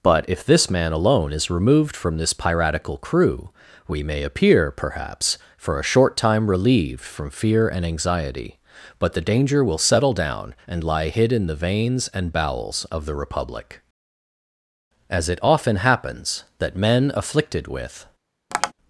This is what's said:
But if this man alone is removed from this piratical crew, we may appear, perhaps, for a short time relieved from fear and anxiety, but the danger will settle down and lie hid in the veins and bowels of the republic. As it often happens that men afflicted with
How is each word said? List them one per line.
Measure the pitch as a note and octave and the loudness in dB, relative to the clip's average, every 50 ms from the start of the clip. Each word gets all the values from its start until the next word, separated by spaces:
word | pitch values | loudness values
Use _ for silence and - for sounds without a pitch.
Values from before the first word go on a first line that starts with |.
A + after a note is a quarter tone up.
| - | 6
But | F#2 E2 D#2+ D#2 | 6 4 4 2
if | - F#2 - - | -2 -6 -4 2
this | - D#3 E3+ - - | 4 4 4 4 0
man | F#2 F2 E2 D#2+ D#2 | 0 0 0 0 0
alone | D#2 F2 A2 C#3 G#2 D#2+ C#2+ | 2 4 4 4 4 2 0
is | D2 D#2 - - | -4 -4 -4 -2
removed | F2+ E2+ F#2+ A#2+ D3 D3+ D#3 D3 - | 0 2 4 4 4 4 4 0 -6
from | - - F2 D#2+ | -4 -4 -2 -2
this | D#2+ D#2+ - - | -2 -2 -4 -4
piratical | - - F2 E2+ E2+ E2 D#2 D2+ - - - D2 | -2 0 0 2 2 2 0 0 -4 -6 -8 -10
crew, | - - - - F3 F3+ - B1+ A#1 - - _ _ - - - - _ | -10 -6 -2 2 2 2 2 0 -2 -10 -16 _ _ -20 -20 -20 -20 _
we | - D#2+ D2+ | -6 -6 -4
may | D2 D2+ D2 D2 C#2+ | -4 -4 -4 -4 -4
appear, | C#2+ _ - G3 G#3 F3 G#2 D#2+ C#2+ | -6 _ 2 4 6 6 6 4 0
perhaps, | - - - - - - - - - _ - - - - - - _ | -2 -6 -8 -6 -6 -8 -10 -12 -8 _ -4 -4 -4 -6 -10 -20 _
for | _ - - D#2 D2+ | _ -4 -4 -4 -2
a | D#2 | -2
short | - - B2+ C3 - - | 2 4 6 4 4 2
time | - - A2 A2 G#2+ A2 G#2 | 0 2 2 2 2 2 2
relieved | F#2+ F2+ F#2+ B2 C3 A2 D#2 C2 B1 B1+ | 0 2 4 4 4 4 2 -2 -6 -10
from | - - - - D2+ C#2+ | -14 -14 -12 -10 -10 -10
fear | - - - A2 A2 A2 A2 | -6 -2 0 2 2 2 2
and | F#2 - F#2 E2+ | 0 0 -2 -4
anxiety, | E2+ E2 D#2 - F2 F2 F2 D#2 C#2 C2 C2+ A1+ - - _ _ _ - - - - - | -4 -4 -2 -2 -2 -2 -2 -2 -6 -6 -8 -10 -12 -16 _ _ _ -20 -20 -20 -20 -6
but | _ G2+ G2+ - | _ -2 -2 0
the | F#2 | -2
danger | E2 - G#2+ B2 C#3 C3 C#3+ D3 C3+ | 0 2 2 2 2 4 2 2 2
will | G2+ D#2+ | 2 0
settle | D#2 - - B2+ A2+ C3+ C#3 A2+ | 0 2 4 4 4 4 2 0
down | F#2 E2 D2 A#1+ G1+ G1+ A1+ - _ - | 0 -2 -2 -4 -6 -10 -14 -16 _ -12
and | - F2 E2+ D#2+ | -8 -6 -4 -2
lie | D#2+ D#2 D#2 D#2 | -2 -2 0 -2
hid | D#2 D#2 A2+ A2+ A#2 B2+ | -2 0 0 2 2 2
in | A2+ G2 | 0 -2
the | E2 D#2 | -2 -4
veins | D2 E2+ F2 G2 G#2+ A2+ B2 B2+ B2+ - - - | -4 -2 -2 0 0 0 -2 -2 -2 -4 -4 -4
and | F#2+ F2+ E2+ - | -4 -4 -2 0
bowels | E2 D#2 D2 C2 A#1 G#1+ G1+ - - - - | -2 -2 0 -2 -6 -6 -6 -8 -8 -8 -6
of | - E2 D2+ | -8 -6 -6
the | D#2 D2 | -6 -6
republic. | C#2+ C#2+ - - C#2+ C2+ A#1 A#1+ A1 - _ - - _ _ _ _ _ _ _ _ _ _ _ _ _ _ _ _ _ _ _ _ _ _ _ _ _ _ | -6 -6 -6 -6 -6 -6 -6 -10 -14 -14 _ -20 -20 _ _ _ _ _ _ _ _ _ _ _ _ _ _ _ _ _ _ _ _ _ _ _ _ _ _
As | G2 F#2 F2 | -2 -2 0
it | E2 F2+ - | 0 -2 0
often | G#2 C3+ D#3+ D3 - B2+ G#2+ | 4 2 2 4 2 0 0
happens | F#2 F#2 B2+ B2+ - - C#2 B1 - - - - - - _ _ | 2 2 2 2 2 -2 -10 -12 -8 -8 -8 -8 -8 -12 _ _
that | _ E2+ D2 - | _ -6 -4 -2
men | F2+ G2+ A2 A#2+ B2 C3+ C#3+ - | 0 2 2 4 2 2 0 -2
afflicted | G#2 - - - D3 - _ - E2 - | -4 -4 -4 -6 -6 -6 _ -8 -6 -6
with | - - B1+ A#1+ - - - - - _ _ _ _ _ _ _ _ - - - - - _ _ | -6 -8 -8 -8 -10 -14 -18 -20 -20 _ _ _ _ _ _ _ _ -4 -4 -4 -4 -8 _ _